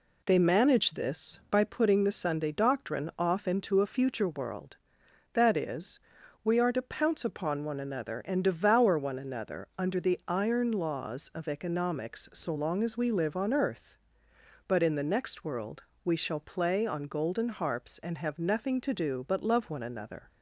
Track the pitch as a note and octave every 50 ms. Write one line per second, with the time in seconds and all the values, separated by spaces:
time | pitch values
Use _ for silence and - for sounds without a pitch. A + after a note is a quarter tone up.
0 | _ _ _ _ _ - F#3 F#3 F3 E3 F3 G3+ B3 C#4+ C4+ A3+ - - - -
1 | B2 B2 D#3 - - - - - - _ - G#3 G#3+ G#3 - - A#3 G#3 G3 G3+
2 | G3 G3+ G#3 - - F3 D#3+ D#3+ D#3 D#3 D3+ - G#3+ A#3+ C#4 C4 _ - D3+ C#3
3 | D3 E3 _ - F3 E3+ F3 G3 - F#3 F3+ G3 - - G3 F#3+ G3+ - - -
4 | B3+ C4 - - G#3+ F3+ D3+ D3 B2+ A2 G2+ F#2+ - - - _ _ _ _ _
5 | _ _ _ _ _ _ _ A3+ A#3 A#3 G3 D#3 C3+ - A2+ D3 F3+ - - -
6 | _ _ _ - - - _ _ _ A3 A3+ A#3 A#3+ B3 A#3 B3+ B3+ _ - -
7 | D4+ D#4 D#4+ - - A3 - - F#3 D#3 D3 C#3+ D3 D3+ D3 C#3 C#3 C#3 C#3 C3
8 | G#2+ - A2+ A#2+ - - F#3+ F#3 F3+ F#3+ F3 D#3+ F#3+ G#3 A3 B3 B3 G#3 F3 D3+
9 | C#3 C#3 C3 C3 C3+ C3+ B2+ A#2 G#2+ - D2+ E2+ F#2+ _ _ - F#3 F#3 F3+ F3+
10 | D#3+ F#3 F3+ - _ - F3 F#3+ G3+ A3+ A#3+ A#3+ B3 A#3+ A3 G3+ E3 D#3+ D3 C3
11 | - - A#2 C#3+ - - _ E3 D#3 D#3 D3 - - F3 E3+ F3 F3+ F3+ E3 C3
12 | A2 A2+ - - - - - - - F3+ D#3+ D3 D3 D#3+ F3 G3 A3+ A#3 - A#3
13 | A#3+ A#3+ A3 F#3 D#3+ D3+ D3 F#3 G3 G#3 C4 D4 A#3 C3 A2+ - _ - - _
14 | _ _ _ _ _ _ _ _ - - - _ _ - F#3+ F3 E3 D#3+ D3+ D3
15 | C#3+ D3 F#3 B3 - - - - - D#3+ C3+ A#2+ G#2+ A2+ C#3 - - _ _ _
16 | _ F3 E3+ E3 - - E3 D3+ _ - - F#3 F3 E3+ F#3 G3+ A3+ G#3+ - D3
17 | C#3+ C#3+ - D3+ D#3 E3 F#3 A#3 A3+ A#3+ G#3 - F3 D3 A#2+ B2 _ - - -
18 | - E3+ E3+ C3 E3 D#3 C#3+ - E3 F3+ G#3 A3+ - C#4 C4 B3+ - C#4 B3 F3
19 | F3+ D3 C3 B2+ C3 - F#3 F#3+ - A3 A3+ A#3+ A3+ - D#3 C3+ A#2 B2 B2 A2+
20 | G#2 - G2+ - - - _ _